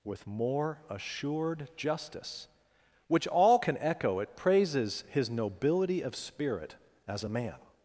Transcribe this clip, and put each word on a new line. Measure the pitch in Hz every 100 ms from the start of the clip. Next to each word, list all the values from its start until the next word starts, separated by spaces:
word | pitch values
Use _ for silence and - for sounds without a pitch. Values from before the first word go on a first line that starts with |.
With | 107 98
more | - 107 120 139 156 147 -
assured | 101 - - 143 156 160 165 139
justice, | - 147 156 - - - - - _ _ _ _ _ _
which | 165 -
all | 170 202 240
can | 180 139
echo, | 151 165 117 95
it | 104 -
praises | 185 196 190 143 107 - -
his | 147 117
nobility | 117 107 95 139 180 185 185
of | 131
spirit | - - - 143 98 76 - _ _ -
as | 101
a | 107
man. | 113 117 80 - _